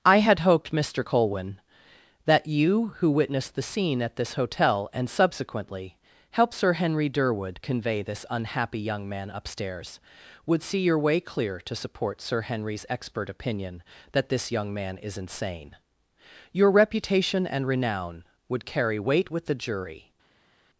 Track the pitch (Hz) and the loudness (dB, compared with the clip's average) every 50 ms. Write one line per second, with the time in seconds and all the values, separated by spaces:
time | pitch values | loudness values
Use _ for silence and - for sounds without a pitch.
0 | _ 170 190 214 208 226 202 165 160 185 170 156 - - - 156 147 - - 135 | _ 8 6 8 8 6 4 6 6 6 6 6 4 0 -2 0 0 0 -2 -4
1 | 123 - - 123 113 104 101 95 92 98 101 - _ _ _ _ _ - - - | -2 2 4 4 4 4 0 -2 -4 -6 -8 -10 _ _ _ _ _ -20 -20 -20
2 | _ _ _ _ _ - 156 - - 156 151 147 151 170 196 220 233 208 - - | _ _ _ _ _ 4 4 4 4 0 2 2 4 4 4 2 0 -2 -2 0
3 | 185 160 143 147 156 - 143 135 - - _ - 123 - - 214 190 170 135 123 | 2 2 4 4 2 2 0 -4 -4 -4 _ -8 -8 -4 -4 -2 0 0 0 0
4 | 120 113 _ - 120 - - - 123 117 - - 170 135 107 101 101 - - 123 | -2 -2 _ -4 -6 -4 -2 -4 -4 -4 0 2 2 2 2 0 -2 -4 -4 -4
5 | 127 120 - - 185 175 - - 135 - - 110 98 - 101 95 95 92 _ _ | -4 -2 2 2 2 2 2 -6 -8 -6 -6 -8 -6 -6 -8 -10 -10 -12 _ _
6 | _ _ _ _ _ _ - - 233 233 - - - 185 170 165 180 165 156 151 | _ _ _ _ _ _ 2 2 2 2 2 0 2 2 2 2 0 0 0 0
7 | 151 143 123 143 135 127 113 101 95 92 90 - - - 127 120 107 120 110 104 | 0 0 0 0 2 2 0 -2 -4 -8 -8 -10 -6 -4 -4 -2 0 -2 -2 -2
8 | 98 107 104 - - - 120 117 113 107 - 131 117 - - 110 104 110 107 104 | -4 -6 -8 -8 -8 -8 -6 -6 -6 -4 -4 -4 -4 -4 -4 -6 -4 -4 -4 -4
9 | 101 101 101 98 98 104 98 101 _ - - - 104 95 92 87 80 - - - | -6 -6 -6 -6 -8 -8 -10 -12 _ -12 -10 -8 -8 -8 -8 -10 -12 -14 -18 -20
10 | _ - - - - - - - _ - 165 156 - - - 196 185 175 160 156 | _ -20 -20 -20 -20 -20 -20 -14 _ 0 0 0 0 -2 -2 0 2 2 2 4
11 | 147 151 156 175 - - - 160 120 101 92 90 - - 120 - - - _ - | 4 2 2 2 -2 -4 -4 -2 -2 -2 -4 -6 -8 -8 -8 -8 -8 -10 _ -4
12 | 120 101 101 - - - 123 117 110 - 120 110 107 107 107 104 - - 127 120 | -4 -4 -4 -6 -6 -4 -2 -2 -2 -2 -4 -4 -4 -6 -6 -8 -6 -8 -8 -8
13 | - - _ 113 101 98 95 _ - 127 110 101 95 92 90 87 - _ - - | -8 -10 _ -6 -6 -6 -8 _ -6 -4 -4 -4 -6 -8 -10 -14 -18 _ -20 -20
14 | - _ - 139 131 _ 131 120 - - 120 110 104 101 101 104 98 95 92 - | -20 _ -2 -2 0 _ -2 -2 -2 -2 -2 -2 -2 -4 -6 -6 -6 -6 -8 -8
15 | - 104 92 101 95 90 - - 117 98 87 82 73 78 - _ _ _ _ _ | -10 -10 -8 -8 -10 -10 -8 -6 -6 -6 -6 -10 -12 -18 -20 _ _ _ _ _
16 | _ _ _ _ _ - - - - _ - 180 202 202 185 202 214 214 - 220 | _ _ _ _ _ -20 -20 -20 -20 _ 2 4 6 8 8 6 6 6 2 -6
17 | - - 196 190 185 - - 190 185 - - 139 135 131 131 127 127 117 104 95 | -2 2 2 2 2 2 0 0 0 0 -2 -2 0 0 0 2 0 0 0 -2
18 | 90 87 85 85 - _ _ _ _ _ 127 120 - - - 151 123 113 110 107 | -4 -6 -10 -12 -18 _ _ _ _ _ -6 -4 -4 -4 -2 0 0 2 0 0
19 | 98 127 139 170 190 - 156 170 - - 147 120 - 127 107 95 90 85 80 76 | 0 2 2 2 2 0 -4 -6 -2 -4 -4 -4 -2 -6 -4 -4 -6 -8 -12 -16
20 | - _ _ _ _ _ _ _ _ _ _ _ _ _ _ | -20 _ _ _ _ _ _ _ _ _ _ _ _ _ _